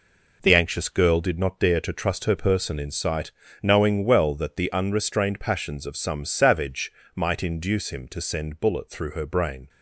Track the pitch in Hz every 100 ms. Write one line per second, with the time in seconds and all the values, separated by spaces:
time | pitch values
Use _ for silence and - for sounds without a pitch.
0 | _ _ _ _ 190 87 82 - - -
1 | 87 82 90 82 92 _ 92 85 - 85
2 | 101 - - 98 98 92 - 76 71 -
3 | 85 80 78 _ - - 101 104 104 101
4 | 101 117 78 73 78 - 90 92 98 104
5 | - 107 101 101 - 95 - 73 69 -
6 | - 73 73 - 135 85 69 65 - _
7 | - - 85 82 87 82 87 104 - 67
8 | 64 85 - 78 78 76 - 80 - -
9 | 78 82 76 90 80 65 65 _